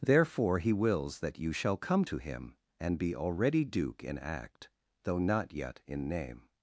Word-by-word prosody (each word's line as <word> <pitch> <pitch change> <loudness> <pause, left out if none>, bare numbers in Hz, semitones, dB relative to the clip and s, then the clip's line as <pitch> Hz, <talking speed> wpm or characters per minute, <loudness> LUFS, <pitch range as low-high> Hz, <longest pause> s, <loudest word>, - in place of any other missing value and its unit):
Therefore 145 - +6
he 110 +5 +3
wills 100 - +1
that - - -4
you 80 0 -2
shall 95 +5 +1
come 185 - +3
to - - -4
him - - -9 0.2
and 85 +1 0
be 85 0 0
already 125 - +2
Duke 135 - -2
in - - -6
act, 75 0 -8 0.3
though 90 0 0
not 105 +4 +2
yet 70 -4 -7
in 70 -1 -4
name. 70 -7 -6
90 Hz, 180 wpm, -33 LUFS, 75-110 Hz, 0.3 s, Therefore